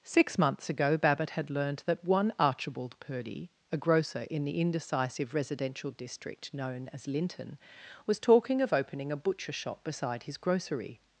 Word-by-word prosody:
Six 335 -8 +4
months 155 -7 +3
ago 155 -1 +3
Babbitt 160 0 +3
had 155 -2 -4
learned 145 0 -2
that 170 0 0
one 195 +4 +3
Archibald 130 -3 0
Purdy, 125 - -8 0.2
a 160 - 0
grocer 160 0 +2
in 150 -3 -2
the 145 +3 -2
indecisive 145 -6 -1
residential 140 -1 -3
district 125 -1 -10
known 130 -2 -6
as 140 0 -13
Linton, 155 +6 -4 0.5
was 210 -1 +2
talking 240 +3 +7
of 265 - +2
opening 140 +1 0
a - - 0
butcher 155 +2 -2
shop 145 - -6
beside 125 -6 -4
his 145 0 -8
grocery. 180 0 -2
145 Hz, 160 wpm, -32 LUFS, 140-170 Hz, 0.5 s, talking